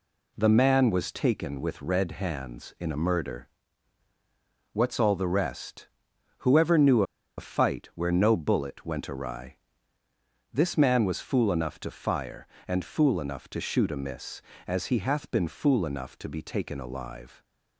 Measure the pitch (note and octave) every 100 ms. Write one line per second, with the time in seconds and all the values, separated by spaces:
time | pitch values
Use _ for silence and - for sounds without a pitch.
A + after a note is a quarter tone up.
0 | _ _ _ - G#2+ A2 C3+ C3+ B2+ F#2
1 | - - C3 G#2+ D2 C#2 D#2+ - C#2+ F#2
2 | F2+ D#2 F#2 D2 C2 A#1+ - _ E2+ C#2+
3 | F2 F2 C2+ B1 - _ _ _ _ _
4 | _ _ _ _ _ _ _ G#2 B2 -
5 | A2 F2+ F#2 G2 D#2+ B1 - - - _
6 | _ _ _ _ B2+ D3 D#3+ E3 C#3 B2
7 | G2 _ _ - - - A#2 C2 - -
8 | F2 F2 G#2+ G#2 D#2 F#2 C#2 - E2 D#2
9 | - C2+ C2 A#1+ C2 _ _ _ _ _
10 | _ _ _ _ _ A2+ F3 - C3+ B2+
11 | G2 F2 - C3 A2 E2+ D#2+ - E2 -
12 | - E2 C2 A1 - - - F#2 - -
13 | D3+ F#2 C#2+ C#2 - E2+ - - G#2 D2
14 | C2+ B1+ - - - - - F2+ - A#2+
15 | G#2+ D3 - A2 E2+ - D3 B2+ D#2+ C#2
16 | C2 - D#2+ D#2 - G#2+ F#2 C#2 B1 C2
17 | A#1+ A#1 A#1+ - _ _ _